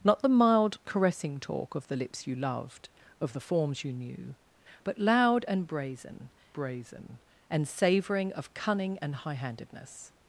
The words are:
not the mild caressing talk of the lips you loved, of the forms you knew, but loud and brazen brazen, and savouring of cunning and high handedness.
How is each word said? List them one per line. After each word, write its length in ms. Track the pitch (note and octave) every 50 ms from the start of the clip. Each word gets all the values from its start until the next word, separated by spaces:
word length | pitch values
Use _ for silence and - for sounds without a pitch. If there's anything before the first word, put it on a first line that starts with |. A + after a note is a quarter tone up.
| -
not 180 | G#3 G#3 -
the 80 | - C4+
mild 540 | C4 A#3+ A#3 A3+ A3+ A3 G#3+ G#3 - - _
caressing 540 | - - G3+ F#3+ F3+ E3+ - - D3+ C#3+ C#3
talk 360 | - - - - - - -
of 120 | D3 -
the 80 | - C#3
lips 300 | B2+ B2+ - - - -
you 100 | C3+ C3
loved, 540 | B2+ C#3 C3+ B2 A#2+ B2 C3+ - - - - _ _ - - - _
of 140 | - C#3 -
the 60 | -
forms 440 | - - F3+ E3+ D#3 C#3+ C#3 - -
you 100 | C#3+ B2
knew, 420 | B2 B2 A#2+ B2+ B2 B2 B2+ C3+ _ _ _ _ _ _ - - - _
but 140 | G3 -
loud 480 | - G3+ G#3+ A#3 B3 B3 A#3+ A#3+ A#3+ -
and 220 | - G3 F#3+ F3+
brazen 640 | D#3+ D#3 D3 C#3 C3+ C3 B2+ - - - - B2+ B2+ _ _ _ _
brazen, 680 | - D3 C#3+ C3 B2+ B2 A#2 - B2 A#2+ - - A#2+ - _ _ _ _ _ _
and 200 | E3 D3+ D3 -
savouring 640 | - - G3+ F3+ F#3 G3 F#3+ - G3+ G3 F#3+ F#3+
of 220 | - - - - _
cunning 440 | - - A3 G#3 G3 F#3+ F#3+ F#3+ -
and 140 | - D3 C#3+
high 180 | B2 - D#3 D3
handedness. 800 | B2+ C3+ B2+ A2+ A#2 - - - - - - - - - - _ _ _